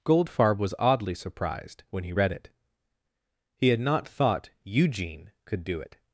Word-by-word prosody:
Goldfarb 160 - +4
was 100 -2 -2
oddly 120 -7 +3
surprised 90 - -7
when 95 -1 -6
he 90 0 -8
read 100 0 +3
it. - - -10 1.1
He 130 - +4
had 120 -2 +4
not 145 +5 0
thought 130 -8 0
Eugene 100 - 0
could 100 -6 -5
do 85 -3 -4
it. - - -15
105 Hz, 155 wpm, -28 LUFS, 95-130 Hz, 1.1 s, Goldfarb